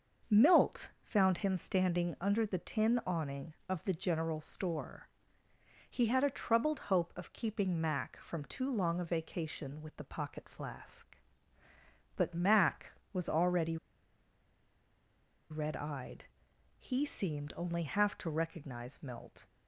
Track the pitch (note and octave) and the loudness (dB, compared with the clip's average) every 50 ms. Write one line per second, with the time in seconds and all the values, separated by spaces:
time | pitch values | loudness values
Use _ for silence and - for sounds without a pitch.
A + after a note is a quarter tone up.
0 | _ _ _ _ - - G#3+ G#3 A#3+ E4+ F#4 C4+ D#3 - - - - - - _ | _ _ _ _ 0 4 6 8 8 10 10 8 6 6 0 -10 -14 -14 -16 _
1 | _ - - G#3+ F#3+ F#3+ F3+ - - G3 F#3+ F3 - - - F#3 F#3 F#3 E3+ F3 | _ 0 2 4 4 4 4 2 0 0 0 0 -2 2 2 2 2 4 2 2
2 | F3 F3 - - - G3+ G3+ A3+ A3 G#3 - E3 - - - A3 G#3+ A3+ A#3+ B3 | 0 0 -2 -2 0 0 2 2 2 0 0 -4 -4 -2 0 2 2 4 2 2
3 | - - F3+ E3 D3+ C#3 C#3 C#3 C#3+ D3+ - _ _ - F#3 E3 - G3+ F3 - | 0 0 -2 -2 -2 -2 -4 -6 -8 -10 -12 _ _ -4 -4 -2 0 -2 -2 0
4 | - F#3+ E3 D#3 E3 E3 D#3 D#3 - - - - F#3+ F3+ E3 D3+ - D3 - - | 0 0 0 2 0 -2 -2 -4 -6 -10 -8 -4 -2 -2 -2 -2 -4 -6 -12 -16
5 | - _ _ _ _ _ _ _ _ _ _ _ _ _ - - - _ - - | -18 _ _ _ _ _ _ _ _ _ _ _ _ _ -20 -20 -20 _ 0 0
6 | A#3+ G#3 A#3+ C4 C#4 C#4 - - - - A3+ A#3 A#3+ D4+ D4+ - - - G3 F3+ | 2 2 4 2 2 2 0 -4 0 2 2 4 4 0 -2 -2 -2 2 2 2
7 | E3+ - - - E3 - - - - A3 - - G3 F#3+ F3 D#3+ D#3+ D#3+ D3 C3+ | 2 0 -8 -12 -12 -12 -8 -4 -4 -4 0 0 0 0 0 0 0 0 0 -2
8 | A#2 - - - - - - D#3 - - - - B3+ C#4 B3+ G#3 F#3 E3+ E3 F3+ | -4 -6 -10 -18 -10 -8 -6 -6 -6 -8 -4 -4 -4 -2 0 0 0 0 0 -2
9 | F3 D#3+ F3 D#3+ D#3+ - - F3+ D#3+ D#3 - - D3 C3+ C#3+ D3+ D3+ D3+ _ - | -2 0 -2 -2 -2 -4 -4 -4 -4 -4 -6 -8 -8 -8 -8 -8 -10 -12 _ -12
10 | D3+ _ - - D3 C#3 - - - - - - C#3+ B2+ - - - - - - | -12 _ -6 -6 -6 -6 -6 -12 -12 -12 -10 -8 -8 -8 -8 -10 -14 -16 -16 -16
11 | - _ - _ _ _ _ _ _ _ _ _ - - - - - - _ _ | -18 _ -20 _ _ _ _ _ _ _ _ _ -20 -20 -20 -20 -20 -20 _ _
12 | _ _ - - F3 - - E3+ F3 G3 G#3+ G#3 E3+ C#3 - - - - - - | _ _ -2 -2 -2 0 0 0 2 4 4 6 4 2 0 -4 -18 -20 -20 -20
13 | _ _ - F#3 F3+ - - D#3+ F3+ F3+ F3+ F3 E3 E3 E3 D#3+ _ _ _ _ | _ _ -6 -4 -2 0 0 2 2 2 2 0 0 0 -2 -6 _ _ _ _
14 | _ _ _ _ _ _ _ _ _ _ _ _ _ _ _ _ _ _ _ _ | _ _ _ _ _ _ _ _ _ _ _ _ _ _ _ _ _ _ _ _
15 | _ _ _ _ _ _ _ _ _ _ D3+ D3+ D3+ D3+ D3+ - - D#3 D3 C3+ | _ _ _ _ _ _ _ _ _ _ -4 -2 -2 -2 -2 -2 -4 -4 -4 -4
16 | B2+ C3 - - - - _ _ _ _ _ _ _ _ _ _ - - B3+ B3+ | -6 -8 -10 -12 -16 -20 _ _ _ _ _ _ _ _ _ _ -6 -2 0 0
17 | D4 D4 - - G#3+ E3 D3+ D3 C#3+ D3 - - F3 F3 E3+ E3+ E3 C3+ - G3+ | 0 -2 -2 -2 -2 0 0 -2 -4 -6 -6 -4 -4 -2 -2 -2 -2 -2 2 2
18 | G#3 G3+ - - - E3+ D3 D#3 E3 - - E3 C#3+ C3+ B2 A#2+ A#2+ B2+ - - | 2 2 0 -4 -6 -2 0 0 -2 -2 -4 -10 -10 -8 -8 -8 -8 -10 -10 -10
19 | - C3+ A#2+ A2+ - - _ - - _ _ _ _ | -8 -8 -8 -8 -10 -14 _ -20 -20 _ _ _ _